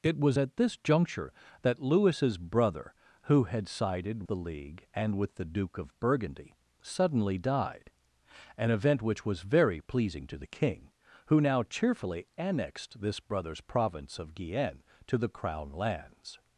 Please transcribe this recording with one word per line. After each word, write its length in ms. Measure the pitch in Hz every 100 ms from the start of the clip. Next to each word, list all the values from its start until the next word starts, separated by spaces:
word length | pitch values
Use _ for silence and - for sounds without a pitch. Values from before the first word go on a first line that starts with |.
It 160 | 160 156
was 200 | 143 131
at 180 | 135
this 220 | - 240 -
juncture 560 | - 156 175 - 69 _ - -
that 200 | 127 123
Louis's 560 | 131 175 202 151 131 95
brother, 560 | 87 110 113 71 - _ _ _
who 200 | - 147
had 240 | 117 110 98
sided 560 | - 101 92 92 113 87
the 80 | 95
League 500 | 85 76 71 82 _
and 240 | 101 107 98
with 180 | 101 -
the 100 | 85
Duke 340 | 92 95 -
of 200 | - _
Burgundy, 540 | 117 139 92 69 73 _ _ _
suddenly 580 | - - 185 135 101 95
died, 500 | 107 135 - - - _ _ _ _ - - -
an 140 | 113
event 320 | 110 135 143
which 240 | 110 107 107
was 160 | 92
very 400 | 98 156 139 82
pleasing 460 | - 127 107 78 67
to 100 | 69
the 100 | -
king, 440 | - 143 - - _ _ - -
who 140 | 156
now 220 | 147 131
cheerfully 640 | 110 - 240 233 92 85 - -
annexed 640 | 180 160 85 - - 113
this 180 | 101 98
brother's 420 | _ 101 82 78
province 580 | - 120 110 80 69 -
of 160 | 82 80
Guienne 480 | 85 110 120 69 _ _ -
to 100 | 123
the 120 | 110
crown 420 | - 90 78 71
lands. 680 | 73 110 85 - _ - - _